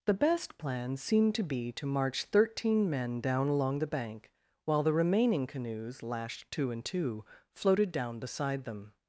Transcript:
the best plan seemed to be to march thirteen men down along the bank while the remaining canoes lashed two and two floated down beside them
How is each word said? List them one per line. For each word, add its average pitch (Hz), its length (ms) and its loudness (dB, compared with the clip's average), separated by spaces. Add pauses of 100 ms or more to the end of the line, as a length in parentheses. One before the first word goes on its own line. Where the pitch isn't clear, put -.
the 196 80 4
best 330 420 0
plan 127 400 -4
seemed 220 380 4
to 226 80 -2
be 123 300 -2
to - 120 -8
march 139 400 0
thirteen 220 640 2
men 120 320 -2
down 131 280 2
along 143 280 2
the 143 160 -2
bank 113 380 -6 (320)
while 151 180 2
the 151 120 2
remaining 175 520 2
canoes 117 560 -6
lashed 117 480 -8
two 131 220 -2
and 117 100 -6
two 120 440 -4 (280)
floated 190 380 2
down 120 260 -4
beside 139 460 -4
them 104 300 -8 (160)